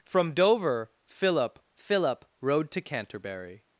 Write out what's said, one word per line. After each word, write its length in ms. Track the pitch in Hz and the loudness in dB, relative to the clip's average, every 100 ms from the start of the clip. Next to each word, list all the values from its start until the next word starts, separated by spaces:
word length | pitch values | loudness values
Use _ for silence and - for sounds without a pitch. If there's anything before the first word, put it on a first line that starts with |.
From 280 | _ 185 170 | _ 0 0
Dover 580 | 147 190 233 170 117 110 _ | 2 4 4 0 -2 -6 _
Philip 540 | _ - 190 160 117 - _ | _ -2 0 2 -2 -6 _
Philip 500 | _ - 202 156 120 _ _ | _ -2 0 2 -2 _ _
rode 300 | 135 147 156 | 0 0 0
to 100 | 185 | -6
Canterbury. 840 | - 120 104 107 98 95 90 101 _ | -6 -8 -8 -10 -10 -10 -12 -16 _